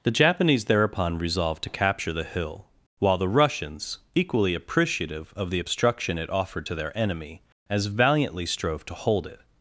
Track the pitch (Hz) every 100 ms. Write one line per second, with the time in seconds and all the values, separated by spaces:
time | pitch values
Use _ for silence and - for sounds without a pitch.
0 | - 113 156 175 175 131 - 107 107 101
1 | 85 82 85 87 82 80 - - 98 98
2 | - 80 80 92 78 - - _ _ _
3 | 98 92 92 123 147 - 73 76 - -
4 | _ 180 180 113 95 85 - - 165 -
5 | 80 78 80 - 92 90 85 - 120 117
6 | - 82 80 95 95 87 76 80 78 110
7 | 107 82 76 82 _ _ _ 101 101 104
8 | 127 151 139 85 87 - 87 78 - 82
9 | - 104 78 71 _ _